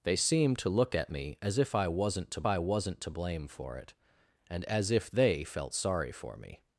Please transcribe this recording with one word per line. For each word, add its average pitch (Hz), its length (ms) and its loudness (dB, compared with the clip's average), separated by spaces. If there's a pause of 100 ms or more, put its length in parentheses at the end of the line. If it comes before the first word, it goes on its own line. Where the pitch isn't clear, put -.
They 92 120 2
seemed 147 440 4
to - 100 0
look 113 260 2
at 80 140 -2
me 69 320 -6
as 101 160 0
if 135 180 2
I 98 120 2
wasn't 87 440 0
to 82 140 -6
I 101 120 2
wasn't 95 440 0
to - 100 -8
blame 82 380 -4
for 64 280 -10
it, - 180 -14 (540)
and 87 180 -4
as 107 240 2
if 113 200 2
they 98 340 4
felt 69 300 -6
sorry 85 380 0
for 53 240 -10
me. 50 260 -16 (160)